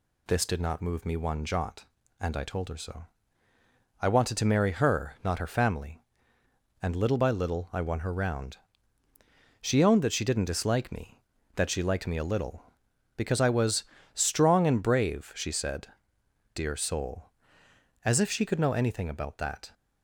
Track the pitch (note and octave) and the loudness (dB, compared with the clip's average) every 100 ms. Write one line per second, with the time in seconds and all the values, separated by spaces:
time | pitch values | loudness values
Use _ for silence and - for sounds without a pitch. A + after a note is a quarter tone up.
0 | _ _ - F2+ - E2+ E2 D#2 F2 E2+ | _ _ -2 -2 0 -2 -2 -2 -4 -4
1 | F2 E2 D#2+ D#2 D#2 F2+ D#2+ - - _ | -4 -4 -4 -4 -2 -4 -4 -10 -20 _
2 | _ _ E2+ D2 C#2 F#2+ F#2 D#2 - D#2+ | _ _ -4 -4 -6 -6 -6 -10 -12 -14
3 | E2 _ _ _ _ _ _ _ _ _ | -16 _ _ _ _ _ _ _ _ _
4 | F#2+ A#2+ A#2+ A2 G#2+ G#2+ G2+ F2 D3 E2+ | 2 2 2 0 2 4 2 2 2 2
5 | C#2+ - F#2+ E2+ E2+ - A#2+ D#2+ C#2+ D#2+ | -2 -6 -2 -2 -2 2 2 0 -8 -14
6 | _ _ _ _ _ _ _ _ F#2 F2 | _ _ _ _ _ _ _ _ -4 0
7 | A2+ C3 C3 G2+ F2 E2+ F2 F2+ E2 E2 | 0 2 2 2 0 -2 -4 -4 -2 -2
8 | F#2 F2 F#2+ C#2+ C2+ - _ _ _ _ | -2 -2 -2 -4 -8 -14 _ _ _ _
9 | _ _ _ _ _ _ - C3 F#3 A3 | _ _ _ _ _ _ 0 4 6 6
10 | F2+ - A2+ A2+ F2 E2 G#2+ A#2+ - - | 4 0 0 2 0 0 0 0 -2 -12
11 | - - _ _ _ - F2 - F2+ F#2+ | -14 -20 _ _ _ -2 -2 0 0 0
12 | - E2 D#2+ G#2 C#2 - - _ _ _ | -2 -4 -2 -2 -4 -10 -20 _ _ _
13 | _ - A2+ B2 B2+ A#2+ A2+ G#2+ - - | _ -8 -2 2 2 4 2 0 -6 -20
14 | - - - - D#3 F3+ E3 A#2 G2+ B2+ | -16 -2 -2 4 6 6 4 2 2 2
15 | F#2+ C#2+ - - D#2 - D2+ C#2 - _ | 2 -4 -10 -8 -6 -4 -4 -6 -12 _
16 | _ _ _ _ _ - D2+ D2 - D#2+ | _ _ _ _ _ -4 -4 -4 -4 -4
17 | C2 - - _ _ _ _ _ _ _ | -4 -10 -16 _ _ _ _ _ _ _
18 | - B2 G3+ - G#3+ D#3+ D3 A2 B2 - | 0 2 2 0 0 2 2 2 0 0
19 | E2+ D2+ C#2+ - D2 - - _ _ _ | -6 -4 -8 -4 -6 -6 -16 _ _ _